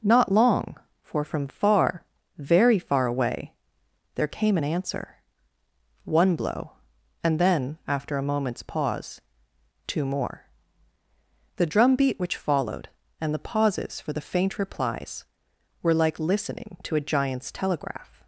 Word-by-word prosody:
Not 230 +1 +6
long; 225 +5 +4 0.3
for 150 -2 -2
from 150 -2 -4
far, 205 +2 +2 0.3
very 185 - +5
far 140 -6 +1
away, 120 0 -2 0.6
there 150 - +1
came 210 +5 +1
an 165 - +1
answer, 170 +6 -4 0.9
one 175 +3 +4
blow, - - -5 0.5
and 165 -1 +2
then, 160 -5 +2
after 140 0 -2
a 135 - -2
moment's 140 -3 -2
pause, - - -4 0.7
two 150 - -1
more. 140 +1 -4 1.1
The 175 - +2
drum 240 +10 +5
beat 275 -4 +2
which 180 -1 -2
followed, 140 -6 -1 0.3
and 155 -1 -1
the - - -3
pauses 220 -3 0
for 150 - -6
the 150 - -4
faint 185 +5 -1
replies, 200 -1 -4 0.6
were 165 -1 +4
like 160 -1 +2
listening 200 +3 -2
to 160 - -3
a 155 - +2
giant's 140 -3 -2
telegraph. 190 -4 -4
160 Hz, 135 wpm, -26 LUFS, 145-195 Hz, 1.1 s, Not